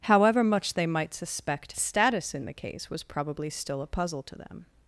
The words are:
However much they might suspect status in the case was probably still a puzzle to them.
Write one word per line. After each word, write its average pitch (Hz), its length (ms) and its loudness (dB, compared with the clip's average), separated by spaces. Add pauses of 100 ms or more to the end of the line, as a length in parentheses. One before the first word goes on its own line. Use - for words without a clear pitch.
However 220 400 8
much 208 300 2
they 170 140 2
might 160 260 -2
suspect - 640 -6
status 214 580 0
in 135 120 -6
the - 80 -10
case - 360 -12
was 165 120 -6
probably 151 480 -6
still 139 320 -6
a 151 40 -8
puzzle 170 360 -2
to - 140 -14
them. - 300 -16 (220)